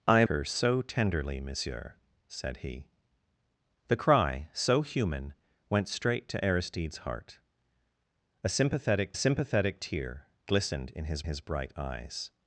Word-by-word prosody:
"I 115 0 +9
her 75 -10 +2
so 120 - +2
tenderly, 80 - -1
monsieur," 70 0 -6 0.3
said 65 -1 -7
he. 65 +2 -10 1.0
The - - +5
cry, 70 +4 +4
so 125 +3 +4
human, 85 - -2 0.3
went 105 -2 +2
straight 120 0 -1
to - - -3
Aristide's 90 -3 -1
heart. - - -9 1.0
A - - +1
sympathetic 135 -8 +2
sympathetic 130 -8 +2
tear 65 +2 -6 0.2
glistened 100 -11 0
in 80 -2 -7
his 75 -2 -4
his 75 -3 -5
bright 75 -4 -5
eyes. 65 -3 -7
85 Hz, 125 wpm, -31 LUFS, 70-115 Hz, 1.0 s, I